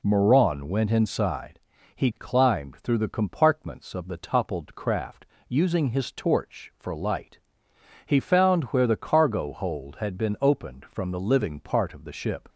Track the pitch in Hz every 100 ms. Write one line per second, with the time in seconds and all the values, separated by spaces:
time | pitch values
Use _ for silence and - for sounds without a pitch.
0 | 104 104 101 131 101 71 71 101 107 113
1 | 110 - 98 69 60 - _ _ _ _
2 | 127 - - 123 131 92 71 - - 117
3 | 107 - 104 - 156 - - 65 - 92
4 | 87 87 - 127 113 90 78 - - 101
5 | - - - _ _ 127 180 165 139 127
6 | 127 - 170 135 - - - _ - 78
7 | 101 87 - - _ _ _ _ _ -
8 | - 139 - 180 185 180 131 131 123 110
9 | - 156 151 101 73 - 92 76 69 -
10 | 107 92 110 107 139 147 - 65 - -
11 | 90 90 95 131 95 73 - 120 92 71
12 | 71 - 117 85 -